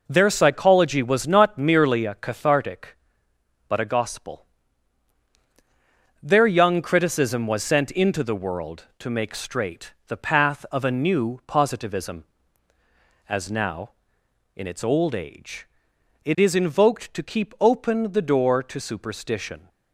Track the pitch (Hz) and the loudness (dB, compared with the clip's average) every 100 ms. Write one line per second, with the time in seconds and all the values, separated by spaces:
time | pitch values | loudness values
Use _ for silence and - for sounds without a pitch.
0 | - 147 202 - 156 - 190 185 160 139 | 0 2 2 4 2 4 4 6 4 0
1 | 120 131 139 196 208 165 147 160 147 120 | 0 -2 2 4 4 2 2 4 4 2
2 | 107 101 - 117 151 143 107 92 - _ | -2 -6 -10 -4 0 0 0 -12 -18 _
3 | _ _ _ _ _ _ _ 104 110 123 | _ _ _ _ _ _ _ -4 -2 -2
4 | 113 - - 76 _ _ _ _ _ _ | -4 -10 -16 -18 _ _ _ _ _ _
5 | _ _ _ _ _ _ _ _ _ _ | _ _ _ _ _ _ _ _ _ _
6 | _ _ 143 202 226 170 175 175 - 175 | _ _ 2 4 4 4 4 2 0 0
7 | 170 - 131 120 113 107 - 147 139 - | 0 0 -2 -2 -2 -4 0 0 0 0
8 | 190 160 117 104 92 90 78 82 _ _ | 0 0 -4 -4 -4 -6 -8 -12 _ _
9 | 127 117 107 - - 131 98 85 - _ | -8 -6 -6 -10 -8 -6 -6 -8 -20 _
10 | _ 113 - 156 147 143 - 139 131 127 | _ -10 0 2 2 -2 -6 -4 -2 -2
11 | 156 180 117 127 - 151 143 120 104 98 | 0 0 -2 -6 -4 0 0 -4 -8 -8
12 | 90 85 - _ _ _ _ _ _ _ | -8 -14 -16 _ _ _ _ _ _ _
13 | _ _ _ 104 90 110 101 82 107 _ | _ _ _ -6 -4 -2 -2 -4 -14 _
14 | _ _ _ _ _ - 95 85 113 151 | _ _ _ _ _ -12 -10 -6 -2 0
15 | 170 110 73 - - - - _ _ _ | 0 -4 -10 -16 -18 -18 -20 _ _ _
16 | _ _ 143 156 196 180 180 139 214 226 | _ _ -4 2 2 2 0 4 4 2
17 | - - - 220 202 - 214 254 - 226 | -10 -12 -6 -6 -6 2 2 2 -2 -2
18 | 220 196 151 139 127 127 127 143 - 107 | -2 -2 0 2 2 0 -2 -12 -8 -8
19 | 113 104 - 107 - 78 87 _ _ | -8 -10 -6 -6 -6 -14 -18 _ _